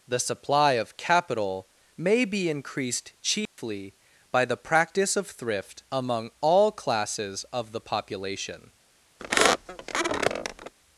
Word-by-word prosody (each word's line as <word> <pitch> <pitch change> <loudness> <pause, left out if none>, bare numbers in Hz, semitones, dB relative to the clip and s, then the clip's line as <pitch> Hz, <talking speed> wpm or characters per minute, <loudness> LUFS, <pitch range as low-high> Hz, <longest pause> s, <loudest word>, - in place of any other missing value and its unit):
The 125 0 -1
supply 145 +3 +3
of - - -2
capital 105 - +1 0.3
may 215 +10 +3
be 195 -5 -1
increased 135 -4 -4
chiefly 105 - -3 0.4
by 125 0 +4
the 120 -1 -2
practice 165 +5 +3
of 200 -2 -1
thrift 115 - -6
among 120 -4 -2
all 190 +8 +6
classes 105 - -3
of 120 -3 -6
the 115 - -7
population. 95 0 -6
125 Hz, 105 wpm, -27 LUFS, 110-175 Hz, 0.4 s, all